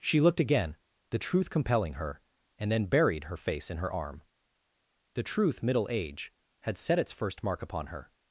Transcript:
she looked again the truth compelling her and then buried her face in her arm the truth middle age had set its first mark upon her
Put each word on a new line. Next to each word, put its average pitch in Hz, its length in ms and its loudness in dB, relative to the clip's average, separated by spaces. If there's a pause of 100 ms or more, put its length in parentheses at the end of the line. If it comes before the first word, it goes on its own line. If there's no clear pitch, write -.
she - 160 2
looked 170 200 6
again 113 380 2 (340)
the 110 80 0
truth - 320 0
compelling 113 420 2
her 73 280 -6 (360)
and 104 140 -2
then 110 160 2
buried 95 380 2
her 87 120 -8
face 78 320 -4
in 87 80 -4
her 87 160 -4
arm 73 300 -6 (880)
the 117 100 -4
truth 196 380 0
middle 117 300 2
age 82 420 -6 (280)
had 107 160 -4
set 175 220 2
its - 120 -2
first - 320 -6
mark 92 180 -2
upon 80 260 -6
her 76 240 -12 (200)